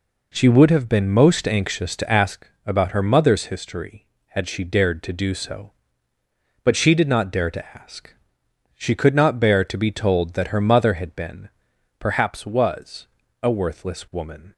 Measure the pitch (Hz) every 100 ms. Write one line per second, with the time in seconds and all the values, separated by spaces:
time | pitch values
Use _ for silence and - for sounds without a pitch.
0 | _ _ _ - 127 120 151 165 120 107
1 | 98 101 151 175 - 104 92 - 92 -
2 | - 110 98 - _ _ - 98 92 104
3 | 98 135 147 101 - 92 - 90 92 101
4 | _ _ _ 101 87 - 87 101 95 80
5 | - 92 98 92 - 104 107 _ _ _
6 | _ _ _ _ _ _ - 113 160 165
7 | 151 120 95 92 85 95 - - - -
8 | - _ _ _ _ _ _ _ - 113
9 | 139 139 151 123 113 98 95 98 110 -
10 | 104 92 85 90 90 107 104 120 113 82
11 | 87 - 82 - 101 _ _ _ _ _
12 | 110 - 110 - 117 113 110 - - -
13 | - _ _ _ 123 110 87 - 92 85
14 | - 90 78 78 82